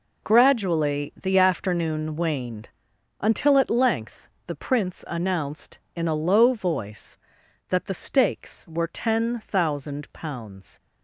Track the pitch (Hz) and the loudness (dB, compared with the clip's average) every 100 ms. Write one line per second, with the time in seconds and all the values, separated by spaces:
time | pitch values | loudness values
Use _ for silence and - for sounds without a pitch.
0 | _ _ - 226 262 247 196 160 147 143 | _ _ 4 6 6 4 0 2 2 0
1 | 147 - 190 190 185 180 190 175 165 156 | -4 -6 0 4 4 2 -2 0 0 -2
2 | 156 151 170 143 123 107 - _ _ _ | -4 -2 -2 -2 -4 -8 -14 _ _ _
3 | _ _ 220 - 294 277 - 240 254 139 | _ _ -2 2 4 4 4 2 2 0
4 | 110 - _ _ - 156 - 254 185 - | -6 -18 _ _ -10 -10 0 0 0 -6
5 | - 170 185 180 143 151 - - _ - | -8 -4 -2 -2 -2 -8 -14 -18 _ -4
6 | 170 156 160 208 240 240 185 143 104 110 | -2 0 2 4 4 4 -2 -2 -4 -10
7 | - - _ _ _ _ _ 185 - 185 | -16 -18 _ _ _ _ _ -2 -2 -6
8 | - 269 196 113 - - - 160 165 - | 0 2 2 0 -12 -16 -8 -4 -4 -4
9 | 233 220 233 240 - 196 165 147 147 143 | -2 0 -2 -4 -2 0 0 -2 -6 -8
10 | - - 160 127 110 95 - - _ _ | -10 -10 -6 -6 -8 -12 -16 -20 _ _